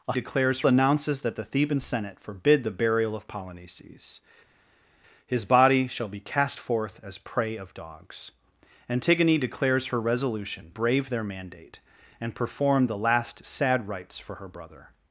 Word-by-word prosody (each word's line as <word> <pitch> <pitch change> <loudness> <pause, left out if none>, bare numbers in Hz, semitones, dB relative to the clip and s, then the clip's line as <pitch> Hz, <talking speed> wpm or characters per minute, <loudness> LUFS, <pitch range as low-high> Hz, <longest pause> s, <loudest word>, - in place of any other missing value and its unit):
A - - -1
declares 130 0 0
announces 140 +2 +3
that 120 - -2
the 110 - -7
Theban 145 +4 0
Senate 105 -6 -2
forbid 125 +8 +2
the 110 - -3
burial 110 +1 0
of 105 0 -14
Polynices; 90 -3 -10 1.1
his 125 -4 -2
body 130 +2 +6
shall 125 -2 -5
be 100 0 -11
cast 140 +6 -1
forth 110 -3 -4
as 95 -1 -10
prey 110 +2 -4
of 95 -1 -14
dogs. - - -12 0.6
Antigone 165 +5 +4
declares 130 -1 0
her 120 - -1
resolution 115 -7 -3
brave 120 +7 0
their 115 -3 -3
mandate, 95 -4 -12 0.4
and 115 -1 -6
perform 135 +2 +1
the 110 -3 -5
last 115 +3 0
sad 130 -7 +2
rites 95 -3 -8
for - - -12
her - - -13
brother. - - -17
120 Hz, 150 wpm, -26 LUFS, 105-130 Hz, 1.1 s, body